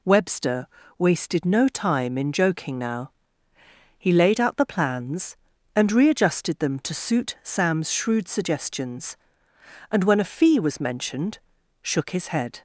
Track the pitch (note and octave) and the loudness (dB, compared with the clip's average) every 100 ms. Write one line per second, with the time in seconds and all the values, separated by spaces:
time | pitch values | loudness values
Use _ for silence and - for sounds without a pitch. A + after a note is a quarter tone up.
0 | - G3+ F3+ - C3+ B2 B2+ - - _ | 4 2 2 -6 -4 -4 -8 -20 -20 _
1 | F3 F3 - F3 F3+ G#3 C4 - G3 C#3 | 2 2 0 -2 2 2 2 0 -2 0
2 | B2 B2+ C#3 C#3+ F#3+ F3+ - B2+ A#2+ A#2+ | -2 -2 -2 2 0 0 -6 -6 -6 -6
3 | C3+ _ _ _ _ _ _ _ _ _ | -10 _ _ _ _ _ _ _ _ _
4 | F#3 F3 F3 A3 A#3+ - C#4 - C#3+ B2+ | 2 4 4 4 0 0 -2 0 -2 -2
5 | B2 E3+ - - _ _ _ G#3+ G#3 A3 | -6 -8 -10 -18 _ _ _ 0 2 4
6 | D4 - F#3 - - D#3 C#3+ C3+ - D#3 | 4 4 0 0 -4 -2 -2 -2 -6 -10
7 | - A#3 - - - - E3+ D#3+ D#3 - | -2 -2 -2 -12 -8 -2 0 0 -2 -4
8 | - A3 F3+ - F#3 D3 - - B2+ B2 | 0 0 0 -4 -2 -4 -4 -8 -8 -8
9 | - - _ _ _ _ - - - G#3+ | -12 -16 _ _ _ _ -20 -20 -4 0
10 | F#3 G#3 F#3+ - E4 D4 D#3 - B2+ B2 | 4 2 2 4 4 6 2 -2 -4 -4
11 | - B2+ F#3 - _ _ _ _ - F3 | -6 -4 -6 -8 _ _ _ _ -4 -4
12 | - - - D#3+ A#2+ - | -2 -8 -4 -4 -4 -8